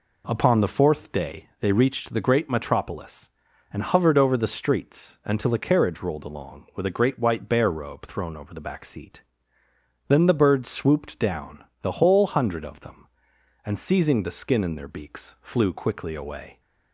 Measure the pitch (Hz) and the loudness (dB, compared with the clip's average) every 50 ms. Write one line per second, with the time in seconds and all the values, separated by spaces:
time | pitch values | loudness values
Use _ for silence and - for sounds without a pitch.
0 | _ _ _ _ _ - 117 - - 131 120 110 104 95 - - 139 147 156 - | _ _ _ _ _ -6 -2 2 4 4 6 4 2 2 2 4 4 4 4 2
1 | - - - 98 82 71 - 82 - _ _ _ - 101 98 104 127 135 131 - | -4 -6 -4 -4 -4 -4 -8 -12 -16 _ _ _ 0 2 4 4 2 2 0 -6
2 | - - 120 113 98 123 127 147 165 - 127 113 - - 120 104 - - 85 76 | -10 -6 -6 -2 0 2 2 2 0 -2 -4 -4 0 0 0 0 0 -4 -10 -10
3 | - - - - - _ _ _ _ _ _ _ _ _ - 104 107 - - 185 | -10 -16 -18 -20 -20 _ _ _ _ _ _ _ _ _ -6 -6 -2 2 2 4
4 | 180 165 147 143 139 131 131 120 110 104 - - - - 131 92 - _ - - | 6 6 6 6 4 4 2 0 0 -2 -4 -4 0 0 0 0 -2 _ -16 -16
5 | - - - _ _ - 107 107 - 123 117 113 - - 180 185 131 90 82 - | -16 -16 -20 _ _ -4 -4 0 0 0 0 0 2 2 4 4 4 2 0 -4
6 | 98 87 78 76 73 78 76 73 67 69 71 76 - _ _ - 92 98 95 - | -6 -6 -6 -6 -8 -10 -12 -10 -12 -14 -16 -18 -20 _ _ -6 -6 -4 0 0
7 | 117 135 - - 117 117 117 110 - - 117 117 117 98 80 80 73 73 71 - | 0 0 0 0 0 0 0 -2 -2 0 2 2 2 2 0 -2 -8 -10 -12 -14
8 | - - - 101 90 82 80 76 73 - 82 80 73 76 69 - - - - 80 | -16 -10 -6 -6 -6 -6 -8 -10 -12 -12 -14 -12 -10 -10 -12 -12 -14 -14 -14 -14
9 | 71 - - - _ _ _ _ _ _ _ _ _ _ _ _ _ _ _ _ | -16 -16 -20 -20 _ _ _ _ _ _ _ _ _ _ _ _ _ _ _ _
10 | _ _ 139 151 170 175 175 143 147 143 143 135 123 - - - - 135 151 147 | _ _ 4 6 6 4 4 4 6 4 4 2 0 -6 -10 0 2 2 2 2
11 | - - - _ 120 101 85 76 69 71 76 - - _ _ _ - 95 - - | 0 -12 -6 _ -2 -2 -2 -4 -10 -12 -18 -20 -20 _ _ _ -6 -6 0 2
12 | - 180 190 202 208 180 - 160 127 104 87 80 76 71 - - - - - - | 4 4 4 4 2 2 0 0 0 0 -4 -6 -8 -10 -14 -14 -20 -20 -20 -20
13 | _ _ _ _ _ _ _ _ _ _ _ _ _ 107 104 - - - 185 190 | _ _ _ _ _ _ _ _ _ _ _ _ _ -6 -4 -4 0 0 2 2
14 | 165 151 135 110 90 87 - - - - 135 110 95 87 80 73 71 69 - - | 4 2 2 0 0 -2 -6 -8 -2 0 0 0 0 -2 -4 -6 -10 -12 -12 -14
15 | 76 - - - - - - _ _ - - 123 110 95 85 - - 113 104 - | -14 -14 -14 -14 -16 -16 -18 _ _ -6 0 2 2 2 0 -2 -4 -4 -4 -4
16 | - 85 80 76 71 73 71 69 69 - - _ _ _ _ _ _ _ | -8 -8 -8 -8 -8 -10 -10 -12 -12 -16 -20 _ _ _ _ _ _ _